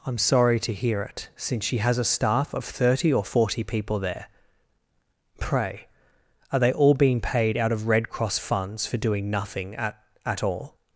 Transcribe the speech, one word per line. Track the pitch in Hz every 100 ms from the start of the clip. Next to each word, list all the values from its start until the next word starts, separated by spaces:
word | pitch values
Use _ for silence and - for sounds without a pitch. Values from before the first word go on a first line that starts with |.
"I'm | - 120
sorry | - 127 123 117
to | -
hear | 101 120 104
it, | 98 - -
since | - - 120
she | - 120
has | 117 123
a |
staff | 117 - 113 117 147
of | -
thirty | - - 123 131 165
or | 123
forty | - 123 110 -
people | 107 110 104 104
there. | 95 87 - _ _ _ _ _ _ _ _ _ _ _
Pray, | - 135 101 95 - _ _ _ _ _ _
are | 135
they | 123
all | - 143
being | 139 135 123
paid | - 123 110 113
out | 113
of | 110 110
Red | 110 113
Cross | - 107 -
funds | - 104 95 107 -
for | 117
doing | 113 104 101
nothing | 104 98 101 92
at | 113 110 - _ _
at | 127 -
all?" | 107 90 135 _ _